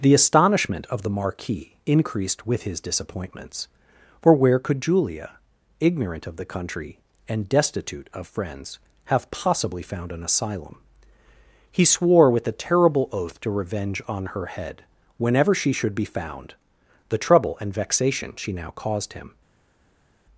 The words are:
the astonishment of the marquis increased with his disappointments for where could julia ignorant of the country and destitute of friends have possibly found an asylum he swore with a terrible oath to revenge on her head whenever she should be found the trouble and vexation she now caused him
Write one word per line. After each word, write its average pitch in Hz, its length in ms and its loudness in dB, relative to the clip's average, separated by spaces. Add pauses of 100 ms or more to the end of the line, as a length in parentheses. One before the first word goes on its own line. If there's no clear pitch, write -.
the 139 140 8
astonishment 160 720 2
of 101 140 -6
the 107 80 -4
marquis 98 640 -6 (100)
increased 147 640 0
with 117 160 0
his 87 180 -6
disappointments - 840 -8 (520)
for 165 140 8
where 131 240 6
could 135 240 -2
julia 131 560 -2 (420)
ignorant 123 460 -2
of 82 120 -10
the 90 80 -8
country 85 560 -10 (260)
and 110 200 -4
destitute 98 640 -2
of 90 160 -12
friends 73 520 -10 (260)
have - 240 0
possibly 95 540 -4
found 87 280 -10
an 82 120 -10
asylum 95 580 -6 (920)
he 180 140 2
swore 170 460 8
with 117 160 0
a 117 100 -6
terrible 165 540 2
oath 87 300 -6
to 110 100 -4
revenge 101 560 -4
on 98 260 -6
her 90 140 -6
head - 380 -12 (340)
whenever 127 340 4
she - 180 0
should 107 260 -2
be 104 100 -2
found 76 480 -10 (560)
the 110 80 -2
trouble - 420 2
and 101 140 -8
vexation - 640 -4
she 104 160 -8
now 82 160 -10
caused - 420 -6
him - 240 -16 (1040)